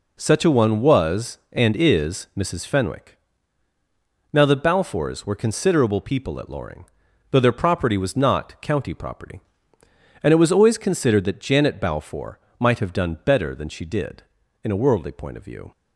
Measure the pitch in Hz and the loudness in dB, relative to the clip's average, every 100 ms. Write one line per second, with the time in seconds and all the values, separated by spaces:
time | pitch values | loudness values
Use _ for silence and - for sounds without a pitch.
0 | _ _ - 151 175 127 110 110 135 123 | _ _ 0 2 4 4 2 2 4 4
1 | 80 98 120 - _ - 117 - 165 90 | 2 -4 -8 -16 _ 0 0 2 2 2
2 | 76 92 - - 95 87 - 143 98 - | 0 -8 -10 -8 -6 -8 -4 -2 -2 -8
3 | _ _ _ _ _ _ _ _ _ _ | _ _ _ _ _ _ _ _ _ _
4 | _ _ _ 147 143 139 165 185 180 90 | _ _ _ 2 4 4 2 0 -2 -4
5 | 69 65 - 101 113 - 190 165 117 101 | -6 -8 -8 -4 -4 -2 2 2 2 0
6 | - 135 98 67 - 69 58 50 - _ | -4 -6 -6 -10 -10 -12 -12 -16 -20 _
7 | _ _ _ 135 123 117 170 175 127 101 | _ _ _ 4 4 2 0 2 0 0
8 | 92 127 135 87 - - - 147 98 76 | -2 0 2 0 -4 -14 -4 -4 -4 -10
9 | 67 - - - _ _ _ _ _ _ | -12 -14 -16 -18 _ _ _ _ _ _
10 | _ _ 151 160 165 185 220 226 202 175 | _ _ 2 4 4 6 4 4 -4 0
11 | 127 104 90 - - 139 147 90 92 78 | 2 2 0 -6 0 2 2 -2 -4 -4
12 | - 76 55 - _ _ 120 117 95 92 | -8 -12 -12 -16 _ _ 0 0 -2 -2
13 | 87 78 - 135 76 65 76 - 82 107 | -4 -2 0 0 0 -8 -12 -12 -8 -6
14 | 73 - _ _ _ _ 110 98 139 104 | -6 -12 _ _ _ _ -4 0 2 0
15 | 71 - 71 58 - 53 50 _ _ | -2 -12 -14 -14 -16 -16 -18 _ _